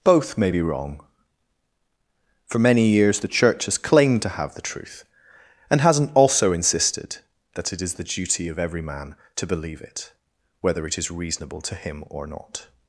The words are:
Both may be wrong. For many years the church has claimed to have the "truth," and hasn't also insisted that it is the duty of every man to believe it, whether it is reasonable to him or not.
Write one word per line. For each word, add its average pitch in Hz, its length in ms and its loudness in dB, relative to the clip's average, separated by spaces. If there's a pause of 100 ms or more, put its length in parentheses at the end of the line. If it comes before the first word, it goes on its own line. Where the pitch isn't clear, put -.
Both 170 340 4
may 98 140 2
be 87 120 0
wrong. 73 420 -4 (1400)
For - 120 -4
many 117 300 6
years 104 320 4
the 98 80 -4
church - 380 2
has - 120 -4
claimed 139 440 4
to 98 80 -4
have - 260 -8
the - 60 -14
"truth," - 420 -12 (680)
and 143 120 2
hasn't 147 340 2
also 135 380 4
insisted - 640 -2 (380)
that - 180 -8
it 90 80 -8
is 90 140 -6
the 90 80 -10
duty 87 440 -6
of 80 100 -8
every 85 240 -4
man 71 340 -10 (200)
to - 100 -6
believe 80 360 -6
it, - 320 -16 (480)
whether 82 260 -2
it - 100 -6
is 85 140 -8
reasonable 80 500 -10
to - 140 -10
him 76 320 -12
or 73 180 -10
not. - 440 -16 (180)